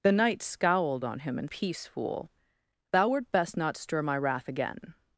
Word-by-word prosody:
The 195 - +8
knight 220 +2 +4
scowled 175 -8 +2
on 125 0 -4
him 135 -2 -4
and - - -5
peace, 175 +3 -5
fool! - - -5 0.6
Thou 190 +3 +6
wert 265 -1 -1
best 180 -3 +2
not 155 -2 0
stir 155 -2 -2
my 140 -1 0
wrath 135 -3 -1
again." - - -5
170 Hz, 185 wpm, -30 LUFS, 140-195 Hz, 0.6 s, The